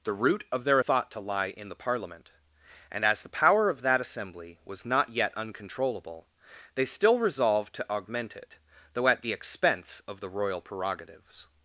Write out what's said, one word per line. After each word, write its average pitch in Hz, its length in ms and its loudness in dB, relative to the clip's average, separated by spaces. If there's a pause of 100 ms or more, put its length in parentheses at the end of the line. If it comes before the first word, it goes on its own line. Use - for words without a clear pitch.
The 107 100 -2
root 135 380 2
of 127 120 -2
their 139 160 6
thought 127 320 2
to - 80 -8
lie 98 320 -2
in 101 180 -14
the 95 60 -8
parliament; 98 560 -6 (600)
and 104 140 -2
as 107 160 2
the - 80 -16
power 202 400 6
of 127 140 -4
that 127 180 4
assembly 87 640 -10
was 98 220 -10
not 131 240 0
yet 113 260 0
uncontrollable, 104 880 -6 (460)
they 131 140 0
still 226 320 4
resolved 120 560 2
to - 160 -6
augment 107 440 -4
it, - 220 -18 (360)
though 123 140 2
at 123 140 4
the 113 120 -2
expense - 760 0
of 98 120 -10
the 98 100 -8
royal 95 320 -2
prerogatives. 95 840 -6 (180)